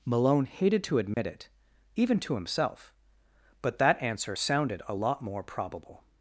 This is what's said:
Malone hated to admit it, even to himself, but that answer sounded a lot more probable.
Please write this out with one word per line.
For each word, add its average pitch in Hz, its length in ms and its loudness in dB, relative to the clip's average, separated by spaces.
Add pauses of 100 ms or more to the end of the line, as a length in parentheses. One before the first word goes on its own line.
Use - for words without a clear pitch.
Malone 131 420 4
hated 196 380 0
to 151 140 0
admit 104 300 0
it, - 220 -12 (460)
even 233 240 4
to - 140 -2
himself, - 580 -4 (680)
but 120 160 -2
that 143 240 4
answer 110 340 -4
sounded 135 540 -2
a 107 80 -4
lot 113 300 -2
more 101 180 -6
probable. - 640 -10 (180)